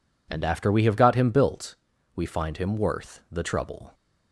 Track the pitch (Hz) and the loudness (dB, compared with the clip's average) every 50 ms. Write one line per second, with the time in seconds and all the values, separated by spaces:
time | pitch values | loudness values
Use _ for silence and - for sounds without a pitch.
0 | _ _ _ _ _ _ 78 80 80 80 82 - - 104 101 110 110 113 101 107 | _ _ _ _ _ _ -8 -4 -2 -2 -4 0 0 2 2 4 4 2 4 6
1 | 123 123 - 127 127 123 110 139 127 85 - - - - - _ _ _ _ _ | 4 4 6 4 0 4 4 4 2 2 0 -6 -14 -16 -16 _ _ _ _ _
2 | _ _ _ 90 85 - - 85 80 80 76 - 87 95 107 107 107 85 - - | _ _ _ -6 -6 -4 -2 -4 -4 -4 -4 -4 -4 -4 -2 0 0 -2 -2 -4
3 | - - - - _ _ - 85 82 - - 78 64 62 55 - - - _ _ | -8 -14 -20 -20 _ _ -6 -6 -4 -2 -2 -2 -4 -4 -10 -16 -16 -20 _ _
4 | _ _ _ _ _ _ | _ _ _ _ _ _